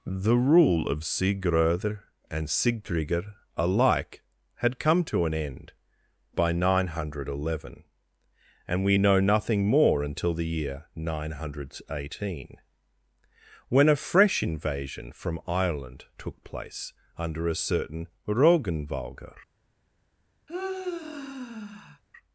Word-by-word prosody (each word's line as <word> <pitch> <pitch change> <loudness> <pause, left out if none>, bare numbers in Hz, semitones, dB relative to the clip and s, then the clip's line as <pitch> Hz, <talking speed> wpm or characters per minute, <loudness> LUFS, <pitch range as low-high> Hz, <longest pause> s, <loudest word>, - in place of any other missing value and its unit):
The 95 +5 +1
rule 130 - +5
of 75 +2 -2
Sigröðr 95 +2 +1 0.3
and 80 -1 -3
Sigtryggr 90 - -1 0.2
alike 100 +10 +2 0.3
had 120 +1 -1
come 165 +3 +4
to 85 - 0
an 80 -1 -1
end 75 -4 -6 0.6
by 85 0 +2
nine 90 +2 +2
hundred 75 -4 -6
eleven 75 +3 -5 0.8
and 90 +2 -1
we 100 0 +5
know 100 -1 +5
nothing 105 +1 +2
more 120 - +5
until 75 +4 -2
the 85 0 -3
year 75 -3 -4
nine 80 -1 -4
hundred 75 -2 -8
eighteen 75 +2 -6 1.1
when 140 +4 +6
a 150 - +6
fresh 195 +7 +4
invasion 70 -6 -4
from 80 - -5
Ireland 80 -8 -3
took - - -11
place - - -9 0.2
under 80 0 -4
a 85 - 0
certain 80 +2 -2 0.2
Rögnvaldr. 105 - +1
85 Hz, 105 wpm, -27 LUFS, 80-105 Hz, 1.1 s, when